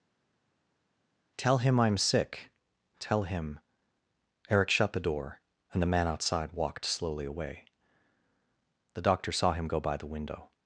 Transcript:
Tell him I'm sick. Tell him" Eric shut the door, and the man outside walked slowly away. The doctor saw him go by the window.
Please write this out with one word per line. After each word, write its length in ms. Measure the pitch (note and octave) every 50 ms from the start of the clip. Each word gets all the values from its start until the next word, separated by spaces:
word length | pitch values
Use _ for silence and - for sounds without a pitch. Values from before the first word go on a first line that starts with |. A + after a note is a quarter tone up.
| _ _ _ _ _ _ _ _ _ _ _ _ _ _ _ _ _ _ _ _ _ _ _ _ _ _ _
Tell 220 | - - B2+ C3+ B2+
him 220 | A#2+ C3+ B2+ B2
I'm 160 | A#2 A2 G2+
sick. 540 | G2 - - - A#2 D#2+ - - - - - _ _ _ _ _ _ _ _ _ _
Tell 240 | - - G#2+ G#2+ G2+
him" 360 | E2+ F#2+ F2 D#2+ D2+ D2 D2+ _ _ _ _ _ _ _ _ _ _ _ _ _ _ _ _ _ -
Eric 180 | G#2+ G2+ F#2+ -
shut 240 | - - A2 G2+ -
the 80 | F#2
door, 400 | E2+ F2 D2+ D2 C#2 D2 - _ _ _ _ _ _ _ -
and 80 | F#2
the 60 | F2
man 200 | F2 F2+ F2 E2+
outside 460 | E2 D#2+ D#2 - - F2+ E2 D#2 D#2 E2+
walked 320 | E2+ D#2+ C#2+ - - -
slowly 400 | - - - F2 E2 D2+ D2 D2
away. 400 | C#2 D2 E2+ D#2 C#2 C#2 - - _ _ _ _ _ _ _ _ _ _ _ _ _ _ _ _ _ _ _ _ _ _ _ _ _ _
The 80 | F#2+
doctor 320 | F2 G2+ F#2 - - - E2
saw 200 | - - F2+ E2+
him 140 | E2+ D#2+
go 140 | D#2+ E2 D#2+
by 160 | D2+ D2+ D2
the 100 | D2+ -
window. 440 | D2 D#2 D#2 D2+ D2 - - - _ _ _ _